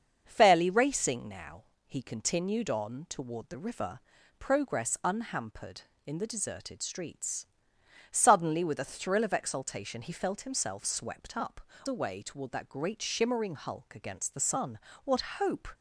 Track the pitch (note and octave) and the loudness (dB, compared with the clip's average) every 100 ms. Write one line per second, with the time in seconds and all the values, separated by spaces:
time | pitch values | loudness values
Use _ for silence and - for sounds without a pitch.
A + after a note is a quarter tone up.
0 | _ _ - - G#3 E3+ F3+ G3+ C#4 - | _ _ -16 8 10 10 8 4 4 2
1 | - B2 B2+ F#2+ D3 E3 _ _ _ C#3 | 0 -2 -6 -12 -14 -18 _ _ _ -8
2 | - A2+ - F3 F#3 A3 F#3 A2 G#2+ B2+ | -6 -4 0 0 0 -2 0 -2 -4 -8
3 | E3+ - B2 A#2 A2 C3 G3+ - F#2+ A2+ | -10 -10 -8 -8 -10 -10 -10 -6 -6 -6
4 | _ - - _ - C#4 C#4 B2+ A2+ - | _ -20 -20 _ 0 0 2 -2 -2 -2
5 | F3+ G#3+ A#3 D#3 A2 - G2 F#2 - _ | -2 -2 -4 -6 -6 -10 -14 -14 -20 _
6 | - D#3 A3 A3 - E2+ - F#2+ - - | -8 -6 -6 -4 -6 -6 -12 -10 -8 -8
7 | D#3 C#2+ - - - _ _ _ _ - | -10 -8 -8 -8 -12 _ _ _ _ -20
8 | - - - G3+ E3 D#3 F3 C3+ C3+ - | -6 8 10 10 8 2 2 -2 -4 -6
9 | F#3 G3+ A3 F3+ - C#3 - A#2 G2+ A2+ | 0 2 2 0 -2 -6 -6 -8 -8 -10
10 | - E3+ F#3 G#3 C4 C4+ - G2 - - | -10 -4 -4 -4 -6 -4 -4 -4 -6 -4
11 | - - - A#3 A#3 - - - - A#3+ | -6 -10 -8 -6 -6 -10 -20 -10 -6 -2
12 | A#2 F#2+ - C#3+ C3+ B2+ - C3 E3 - | -4 -4 -10 -10 -6 -6 -8 -4 -4 -4
13 | - - A3+ A#3+ G#3 D3 - G2 - G#2+ | -6 0 0 0 -4 -6 -8 -10 -12 -12
14 | G#2 F#2 - C#3 - C4 E3 G#2+ - - | -12 -8 -8 -2 -2 0 -4 -8 -16 -12
15 | - B3+ - - G4 - - - | 0 0 0 -2 0 0 -8 -16